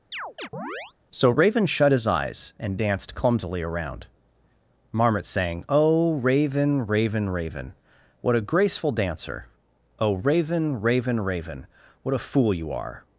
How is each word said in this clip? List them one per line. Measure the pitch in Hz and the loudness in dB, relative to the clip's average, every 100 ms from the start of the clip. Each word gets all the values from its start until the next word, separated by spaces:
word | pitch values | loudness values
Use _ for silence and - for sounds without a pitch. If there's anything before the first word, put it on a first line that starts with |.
| _ 988 807 - - 508 - - 740 _ _ | _ -12 -12 -14 -14 -10 -10 -10 -14 _ _
So | - 123 | 2 4
Raven | 120 190 226 180 | 6 4 4 0
shut | - 143 | 4 4
his | 131 110 | 4 2
eyes | 82 67 58 - _ | 0 -2 -6 -10 _
and | 110 95 | -6 -2
danced | 107 98 - - | 0 -2 -4 0
clumsily | 123 120 87 90 | 2 2 -2 -4
around. | 82 85 76 62 - _ _ _ _ _ _ _ _ | -4 -4 -6 -10 -16 _ _ _ _ _ _ _ _
Marmot | 110 117 104 - | 0 2 2 -2
sang, | 101 87 85 - | -2 0 -2 0
"Oh, | 147 156 160 165 | 2 4 4 2
Raven, | 156 123 139 147 139 143 143 104 | 0 2 2 2 2 2 0 2
Raven, | 107 110 110 101 | 2 2 0 0
Raven, | 90 82 71 65 - _ _ _ _ | -2 -4 -6 -12 -14 _ _ _ _
what | 120 120 | 0 0
a | |
graceful | 104 170 202 - 156 | 2 2 2 2 -2
dancer! | 113 95 80 - 57 - _ _ _ _ _ | 0 -2 -2 -6 -8 -14 _ _ _ _ _
Oh, | 110 95 | 0 2
Raven, | 117 170 156 170 156 123 | 2 2 0 0 0 0
Raven, | 110 123 120 117 | 0 0 0 -2
Raven, | 95 87 82 69 - _ - _ | -2 -4 -6 -12 -14 _ -20 _
what | 135 | -4
a | 131 | -4
fool | - 139 117 | 0 2 2
you | 87 80 | 0 -2
are!" | 64 53 - _ | -6 -8 -12 _